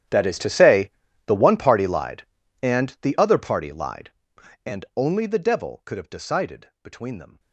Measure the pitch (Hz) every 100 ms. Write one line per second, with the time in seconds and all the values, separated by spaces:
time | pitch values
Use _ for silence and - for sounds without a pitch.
0 | _ 107 95 - 104 - 175 101 101 _
1 | _ _ - 101 147 220 135 107 95 82
2 | 64 64 _ _ _ _ 127 123 131 _
3 | 139 151 208 185 - 101 73 73 69 50
4 | - _ _ _ - _ - 101 - -
5 | 139 196 220 220 180 226 80 60 - 101
6 | 85 80 - 165 180 60 _ _ - -
7 | 120 104 69 _ _